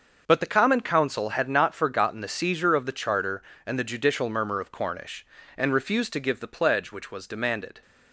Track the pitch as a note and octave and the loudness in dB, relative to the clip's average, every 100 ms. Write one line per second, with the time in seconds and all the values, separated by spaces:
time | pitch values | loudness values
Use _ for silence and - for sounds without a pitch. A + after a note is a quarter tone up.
0 | _ _ - D#3+ E3+ G#3+ A#3+ C4 - E3 | _ _ 2 2 4 4 6 4 4 2
1 | C#3+ - G#2+ B2+ C3 C#3 E3 - D#3 A#2 | 2 0 -2 -2 0 2 2 2 -2 2
2 | G#2+ A2 G2+ - - E3+ F3 D3+ B2+ - | 0 -2 -8 -4 -2 0 2 2 0 -4
3 | - G2+ F#2+ F#2+ - - - B2+ A2+ A#2 | 0 0 0 -6 -10 -14 -6 -4 -4 0
4 | C#3 C#3 A#2+ A2 G#2+ G2+ F#2 - F#2+ F2+ | 0 2 -2 0 -2 -2 -4 -4 -4 -4
5 | - - _ - - - C3+ C3 - G#3+ | -10 -14 _ -20 -20 -4 0 0 0 -2
6 | A3+ D3+ C3 A#2+ A2+ - D#3+ G#2+ F#2 G2+ | -2 -2 -2 -4 -6 0 2 2 -2 -12
7 | - G2 - A2 A#2+ A2+ F2+ - _ _ | -10 -12 -10 -4 -2 -2 -6 -16 _ _
8 | _ | _